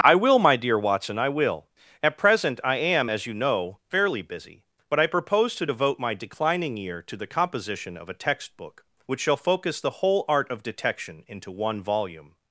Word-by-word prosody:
"I - - +10
will, 260 +8 +6
my 145 - +7
dear 120 -3 +1
Watson, 105 +1 -1
I 135 - +2
will. 150 +2 -1 0.3
At 150 0 +2
present 205 - +4
I 130 0 +2
am, 160 -9 +2
as 110 -1 -3
you 115 - -7
know, 95 -2 -2
fairly 195 - +1
busy, - - -14 0.3
but 150 - +1
I 155 - +6
propose 205 +7 +1
to 175 - -3
devote 140 -1 0
my 120 -3 -2
declining 155 - -2
year 90 -4 -8
to - - -12
the - - -9
composition - - -3
of - - -16
a - - -7
textbook, - - -6 0.2
which 135 - -4
shall 145 -2 +2
focus 180 -3 -1
the - - -4
whole 195 +1 +2
art 140 -3 +2
of 115 -4 -7
detection 80 0 -5
into 100 -2 -14
one 110 +2 -4
volume. 90 -7 -5
135 Hz, 195 wpm, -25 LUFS, 105-175 Hz, 0.3 s, I